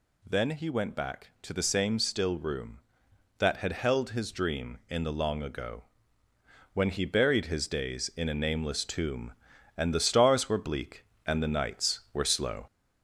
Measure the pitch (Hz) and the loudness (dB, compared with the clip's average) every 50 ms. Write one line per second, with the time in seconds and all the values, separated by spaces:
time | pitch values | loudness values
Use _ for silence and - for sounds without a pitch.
0 | _ _ _ _ _ 92 92 98 113 143 156 143 160 160 135 113 104 - - - | _ _ _ _ _ 0 0 2 2 0 -2 -4 -4 -2 0 -2 -2 -2 -4 -4
1 | 69 67 - - - - _ _ - - 82 92 87 - - 98 98 104 113 110 | -4 -4 -6 -10 -14 -20 _ _ -12 -6 -4 -2 0 2 2 2 2 2 2 2
2 | - - - - 95 92 90 80 80 78 71 65 58 57 57 - _ _ _ _ | 0 0 0 0 0 0 0 0 -2 -2 -2 -4 -6 -10 -14 -16 _ _ _ _
3 | _ _ - _ _ _ _ _ 101 95 - - - 92 82 - - 123 131 135 | _ _ -20 _ _ _ _ _ 2 2 2 2 -4 -4 -4 0 2 2 2 2
4 | 127 110 110 117 107 - - - 92 85 76 67 62 62 62 - _ _ 85 85 | 2 0 -4 -4 -4 -4 -2 -2 0 0 0 -2 -6 -10 -12 -14 _ _ -4 -2
5 | 82 78 76 76 78 76 76 76 73 69 67 - 62 60 57 55 - _ _ _ | -2 -2 0 0 0 0 0 -2 -4 -6 -8 -8 -8 -8 -10 -12 -16 _ _ _
6 | _ _ _ _ _ _ _ _ _ _ - - - _ _ 98 95 98 87 98 | _ _ _ _ _ _ _ _ _ _ -20 -20 -20 _ _ 2 2 2 2 0
7 | 90 78 - 107 123 143 143 113 80 80 85 76 69 - - 73 65 65 64 64 | -2 2 4 4 4 6 4 2 0 0 -2 -2 -2 -2 -2 -4 -2 -4 -6 -6
8 | - - _ - 85 80 76 73 78 78 78 78 78 73 71 - - - - - | -8 -8 _ -2 -2 -2 0 0 0 0 0 0 -2 -2 -2 -4 -6 -4 -4 -2
9 | 82 76 67 60 58 58 - _ _ - - - - - _ - 82 85 80 82 | -2 -2 -2 -6 -10 -12 -14 _ _ -20 -20 -20 -20 -16 _ -2 0 0 2 2
10 | - - - 117 120 131 135 127 - - 110 104 - - 76 69 62 - - - | 0 4 6 8 8 8 6 4 2 0 -2 -2 0 -2 -2 -2 -4 -6 -12 -20
11 | _ _ _ _ _ - 80 80 78 76 76 73 69 57 - - - - - - | _ _ _ _ _ -2 0 2 2 2 0 0 0 -2 -4 -2 -2 -2 -2 -4
12 | - _ - 71 71 - - - 71 62 52 52 - - _ _ _ _ _ _ | -10 _ -4 -2 0 0 0 0 0 -4 -4 -8 -12 -16 _ _ _ _ _ _